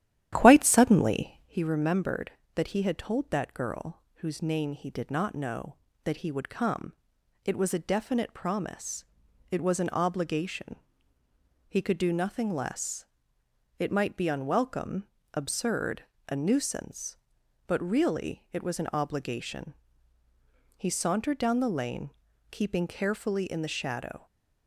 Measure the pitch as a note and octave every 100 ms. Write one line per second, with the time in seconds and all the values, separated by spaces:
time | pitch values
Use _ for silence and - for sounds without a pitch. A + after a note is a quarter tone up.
0 | _ _ _ - A3+ D4 - - A#3+ F3+
1 | A2 - - - _ - D#3+ D#3 D3+ F#3+
2 | - - - - _ - E3 G3 G3 D#3+
3 | - A#3+ - D3 - - A#2+ - - -
4 | _ _ D#3+ D3 D#3+ D#3 D3 D3 C#3 C3
5 | A#2 C#3 G3+ C#3+ C3+ A#2 - - _ _
6 | - D#3 E3 C3+ - - A#3 - - -
7 | _ _ _ _ - F3+ F#3+ F3 - G3
8 | - A#3+ - - F3 G#3 - - - -
9 | - _ _ _ - F3+ F3 F3+ F3 -
10 | F3 F3+ E3 D#3 F3+ - - - _ _
11 | _ _ _ _ _ _ _ G3 F#3+ E3+
12 | F3+ E3+ F#3+ - A3 D#3+ B2 - - -
13 | - _ _ _ _ _ _ _ E3+ G3+
14 | G3+ - E3+ C#3+ C3+ F#3+ B3+ - - F#3+
15 | - _ _ - C#3+ - A#3 F3 A2+ -
16 | - _ - C#3 D#3+ C#4 - - - -
17 | - - _ _ _ _ - F3 F3 A#3+
18 | D#4+ D#3+ D#2 - _ F3 F3+ F3 D#3+ D3+
19 | D3 D3 C3 A#2+ - - - - _ _
20 | _ _ _ _ _ _ _ _ F#3 -
21 | F3 G3 D4 C#4+ A#3 A#3+ B3+ D#3 A#2+ B2+
22 | C#3+ _ _ _ _ - G#3 F3+ F3 -
23 | G3 G#3+ A3 G3 F#3+ E3 D#3 - C#3 A#2+
24 | - - - _ _ _